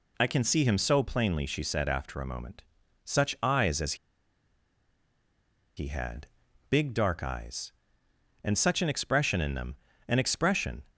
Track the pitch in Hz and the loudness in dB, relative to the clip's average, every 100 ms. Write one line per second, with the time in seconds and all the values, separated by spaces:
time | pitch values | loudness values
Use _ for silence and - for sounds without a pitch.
0 | _ _ 127 143 120 160 131 98 - 143 | _ _ 2 2 2 4 4 4 4 4
1 | 123 123 110 80 67 - 78 78 71 67 | 4 0 2 2 -2 -4 -2 -2 0 -2
2 | - 71 65 62 64 - _ _ _ _ | -4 -8 -6 -6 -10 -14 _ _ _ _
3 | - - 143 - 123 139 98 78 76 - | -2 0 0 -2 0 2 2 0 -4 -6
4 | _ _ _ _ _ _ _ _ _ _ | _ _ _ _ _ _ _ _ _ _
5 | _ _ _ _ _ _ _ - 71 69 | _ _ _ _ _ _ _ -8 -6 -4
6 | 62 62 - _ _ _ _ 139 147 113 | -6 -8 -14 _ _ _ _ 0 2 2
7 | 101 85 69 62 55 - - _ _ _ | 2 0 -4 -6 -8 -12 -12 _ _ _
8 | _ _ _ _ 104 104 113 - 165 135 | _ _ _ _ -2 2 2 0 -2 -2
9 | - 139 143 95 73 67 64 65 _ _ | 0 0 2 0 0 -2 -6 -10 _ _
10 | - 123 123 - 170 202 - 117 - | 0 0 0 0 0 0 -4 -8 -14